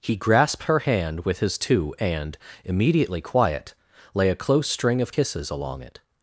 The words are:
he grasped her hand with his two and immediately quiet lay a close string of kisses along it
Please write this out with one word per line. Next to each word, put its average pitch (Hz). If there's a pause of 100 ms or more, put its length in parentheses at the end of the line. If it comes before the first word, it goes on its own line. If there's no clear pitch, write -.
he -
grasped 113
her 156
hand 85
with 92
his 101
two 82
and 78 (280)
immediately 95
quiet 87 (380)
lay 95
a 90
close 143
string 123
of 120
kisses -
along 67
it - (240)